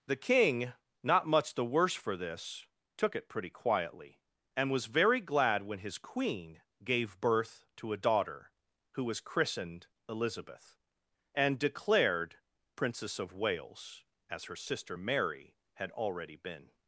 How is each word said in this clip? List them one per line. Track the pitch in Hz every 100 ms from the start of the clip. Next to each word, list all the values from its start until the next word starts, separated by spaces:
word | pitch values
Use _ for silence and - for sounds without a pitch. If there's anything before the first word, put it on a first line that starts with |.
| -
The |
King, | 135 - 254 196 120 123 - _ _
not | 123 175 156
much | 156 -
the | -
worse | 120 143 175
for | - - 92
this, | 87 82 - - - _ _ -
took | 214
it | - -
pretty | 113 90
quietly; | - 123 101 82 62 71 _ _ _ _
and | - 135
was | 135 113
very | 135 202 247
glad | 170 143 123 104
when | 101 101
his | 101 -
Queen | - 254 262 107 82 80 _ _
gave | 104 123 113 -
birth | 123 113 113 - _ -
to | 113
a | 104
daughter, | 117 107 87 69 53 _ _ _ _
who | -
was | 120 107
christened | - 180 151 - 87 87 - _ -
Elizabeth, | 110 117 98 82 - - _ _ _ _ _ _
and | - 139 131
declared | 143 - - 214 117 87 85 - _ _ _
Princess | - 123 - 107 -
of | 92
Wales | 92 107 87 64 - - - _ _ _
as | 85
her | -
sister | 87 - 131 -
Mary | 90 101 135 90 69 73 _ _
had | - 95
already | - 110 87 78 76
been. | 92 80 69 _